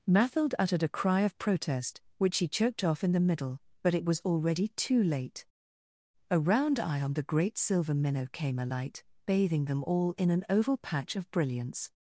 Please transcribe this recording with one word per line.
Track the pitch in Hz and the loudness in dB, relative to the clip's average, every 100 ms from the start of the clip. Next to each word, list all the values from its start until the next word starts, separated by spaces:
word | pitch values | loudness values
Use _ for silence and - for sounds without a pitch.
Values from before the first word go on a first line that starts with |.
| - | 6
Mathild | 185 254 320 302 - | 4 4 2 0 0
uttered | 190 170 | 0 0
a | 160 | -2
cry | - 190 185 | 0 0 2
of | 202 _ | 0 _
protest, | - 185 - 131 - - - _ | -2 -2 -2 -4 -4 -12 -20 _
which | 190 | -2
she | - 165 | 0 -2
choked | - 233 - | 0 -2 0
off | 180 151 | -2 0
in | 185 | 2
the | 175 | 2
middle; | 180 165 131 131 - - | 2 0 -4 -8 -14 -2
but | 180 | 0
it | 175 | 2
was | 170 165 | 0 -2
already | 190 165 160 160 214 | 0 0 0 0 -2
too | - - 247 | -4 0 2
late. | 185 143 127 - - _ _ _ _ _ _ _ _ | 2 0 -4 -12 -20 _ _ _ _ _ _ _ _
A | 175 | 0
round | 151 233 302 254 | 2 2 2 0
eye | 185 143 | 0 -2
on | 139 | 0
the | 139 | -2
great | 143 156 185 - | 0 0 0 -2
silver | - 185 156 | 0 0 2
minnow | 143 147 135 127 | 0 0 -2 -4
came | - 147 127 | -4 -4 -2
alight, | 127 127 131 - - - - | -4 -4 -6 -12 -20 -12 -2
bathing | 196 190 156 143 | 0 2 0 0
them | 139 | -2
all | 143 175 175 - | 0 0 0 0
in | 180 | 2
an | 175 - | 2 0
oval | 202 220 269 | 0 0 -2
patch | - 147 165 202 | -2 -6 -4 -8
of | 175 | -4
brilliance. | 180 139 123 120 - - _ _ | -2 -2 -2 -6 -8 -14 _ _